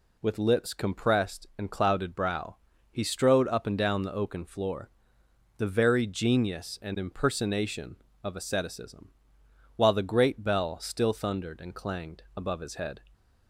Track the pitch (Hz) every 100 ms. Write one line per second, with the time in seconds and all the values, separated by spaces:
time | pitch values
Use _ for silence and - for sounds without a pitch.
0 | _ _ 113 107 107 120 - - 101 92
1 | 117 107 95 - - - 101 - 101 98
2 | 92 90 92 82 - - _ _ _ 117
3 | 110 - 131 131 123 113 - 101 104 101
4 | 95 104 101 90 85 - 95 85 - _
5 | _ _ _ _ _ _ 104 98 117 123
6 | 110 92 113 127 107 85 - - 101 98
7 | 95 - 139 - 104 101 107 - 64 -
8 | _ _ 101 92 - 98 87 - - -
9 | - _ _ _ _ _ - - 110 101
10 | 95 110 131 - 104 98 87 80 - -
11 | 113 107 104 98 87 78 90 - 101 92
12 | 80 78 - - 92 85 78 - 82 -
13 | - _ _ _